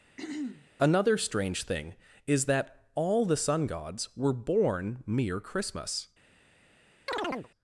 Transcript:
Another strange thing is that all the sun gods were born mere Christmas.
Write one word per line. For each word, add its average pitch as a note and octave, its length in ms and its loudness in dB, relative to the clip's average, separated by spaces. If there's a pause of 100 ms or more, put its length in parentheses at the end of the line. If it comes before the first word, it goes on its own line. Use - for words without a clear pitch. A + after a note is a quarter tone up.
(800)
Another G3 380 4
strange G2 460 -2
thing E2 300 -4 (320)
is C3+ 200 2
that - 480 -2
all G3+ 320 2
the D#3 100 4
sun D3+ 300 0
gods E2+ 500 -6
were C3+ 180 2
born B2 720 0
mere G#2+ 360 0
Christmas. - 680 -6 (1500)